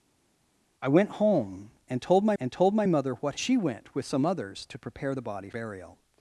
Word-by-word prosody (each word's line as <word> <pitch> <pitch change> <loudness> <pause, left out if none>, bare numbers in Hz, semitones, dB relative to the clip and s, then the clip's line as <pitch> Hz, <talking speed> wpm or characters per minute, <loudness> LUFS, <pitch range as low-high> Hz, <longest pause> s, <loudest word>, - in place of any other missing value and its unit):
I 130 - -2
went 175 +9 +5
home, 105 - 0 0.2
and 125 0 -3
told 185 - +4
my 215 -2 +3
and 125 - -4
told 190 - +3
my 215 -2 +3
mother 140 -8 +1
what 145 +1 -5
she 255 +1 +2
went, - - -4
with 140 -3 -4
some 140 -1 0
others, 100 - -4
to - - -14
prepare 135 -1 -7
the 135 - -6
body 100 -4 -9
burial. 110 -5 -11
135 Hz, 205 wpm, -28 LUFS, 115-190 Hz, 0.2 s, went